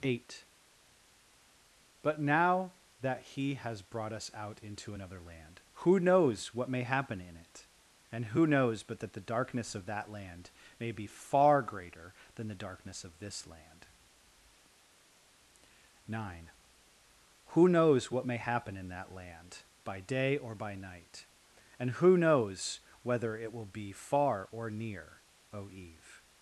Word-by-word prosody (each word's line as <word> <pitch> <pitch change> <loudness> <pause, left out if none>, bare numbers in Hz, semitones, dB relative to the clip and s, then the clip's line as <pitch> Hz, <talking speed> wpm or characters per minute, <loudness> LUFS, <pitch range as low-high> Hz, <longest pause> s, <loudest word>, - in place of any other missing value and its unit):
Eight 125 -3 -4 1.6
But 150 +1 0
now 175 +5 +4 0.3
that 130 -1 -2
He 140 0 -4
has 115 -6 -8
brought 110 +2 -7
us 110 -3 -8
out 105 0 -11
into 105 0 -12
another 95 -1 -13
land, 85 0 -19
who 180 +3 +5
knows 160 - +4
what 125 +2 -3
may 125 -1 -1
happen 130 -5 -1
in 90 -1 -16
it? 85 0 -20 0.4
And 115 +1 -6
who 165 +10 +4
knows 125 -8 +3
but 115 0 -11
that - - -9
the 110 - -11
darkness 125 +3 -3
of 100 -4 -10
that 105 0 -6
land 95 -4 -14 0.3
may 115 0 -5
be 110 -3 -9
far 140 +4 +5
greater 90 -4 -12 0.2
than 115 -2 -9
the 105 - -9
darkness 95 -1 -12
of 90 -3 -19
this 100 -1 -10
land? 80 +1 -22 2.2
Nine 95 -7 -9 1.0
Who 170 +3 +8
knows 160 - +6
what 125 +1 -2
may 120 -1 -2
happen 120 -3 -3
in 95 -1 -11
that 90 0 -11
land 90 -1 -16 0.2
by 95 -1 -8
day 130 +7 0
or 120 -5 -10
by 105 -1 -8
night? 90 -2 -15 0.5
And 125 0 -2
who 180 +8 +8
knows 140 - +3 0.2
whether 120 -2 -1
it 115 +1 -9
will 115 -2 -10
be 100 0 -11
far 140 -3 0
or 115 0 -7
near, 105 -5 -10 0.3
O 100 -1 -12
Eve? 90 -4 -19
110 Hz, 150 wpm, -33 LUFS, 95-130 Hz, 2.2 s, Who